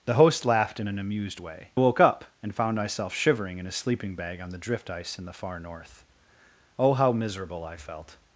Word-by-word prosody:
The 120 - 0
host 155 -1 +7
laughed 110 -3 +2
in 105 - -4
an 100 0 -5
amused 100 -2 -5
way, 80 -2 -14
woke 130 -1 +5
up - - +6 0.2
and 105 0 -8
found 115 0 0
myself 105 -3 -3
shivering 105 -12 +1
in 90 0 -9
a - - -10
sleeping 105 -1 -3
bag 85 0 -8
on 90 - -11
the 90 - -10
drift 110 +4 -5
ice 85 -1 -7
in 95 - -12
the 90 - -13
far 90 -1 -9
north. 85 0 -16 0.7
Oh, 135 +2 +5
how 135 -2 +4
miserable 95 -7 -5
I 80 +1 -11
felt! 75 - -15
100 Hz, 215 wpm, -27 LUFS, 90-115 Hz, 0.7 s, host